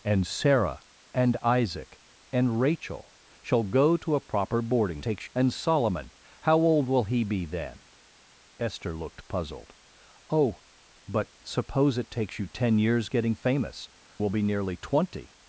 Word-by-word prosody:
And 100 -3 +2
Sarah 115 - +2 0.3
and 125 -1 +3
Isaac 120 -5 0 0.3
and 125 -3 +2
Rachel 145 +6 -1 0.3
shall 120 -2 +2
go 140 - +4
to 155 -2 -1
a 140 - 0
proper 105 +3 -1
boarding 110 - 0
takes, 100 +7 -5
and 130 0 +3
Solomon 110 - 0 0.3
how 160 0 +5
old 160 -4 +4
will 130 -3 +3
he 120 +3 +1
be 100 -4 -2
then?" 80 - -7 0.8
Esther 80 -1 -5
looked 80 - -11
puzzled. - - -7 0.6
"Oh, 145 - +2 0.5
but - - -2
suppose 140 -2 +1
it 125 - -4
takes 110 -4 -5
you 100 - -4
ten 115 +2 +2
years 115 -1 +2
getting 115 -3 +1
famous! 125 +2 -2 0.3
Will 105 0 +1
be 105 +2 0
nearly 100 -3 -1
twenty." 155 - -2
120 Hz, 145 wpm, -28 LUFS, 105-135 Hz, 0.8 s, how